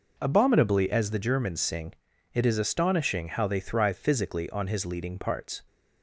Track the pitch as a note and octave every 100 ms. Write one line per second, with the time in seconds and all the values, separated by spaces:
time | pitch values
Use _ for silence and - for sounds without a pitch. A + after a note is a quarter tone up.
0 | _ _ C#3 F3+ C4 G#3+ A2 G2 F#2+ A2+
1 | G#2 G#2+ A2 C3+ A2 E2 - E2 D#2+ -
2 | _ _ _ B2 B2 A2 A2 - F3 F#3
3 | C#3+ F#2 E2 - G2+ G2 - A#2 G#2+ F#2
4 | - C3+ G2 F2 E2+ G2+ F#2 G#2 F2+ F2
5 | F2+ F#2 - C#2 - - - _ _ _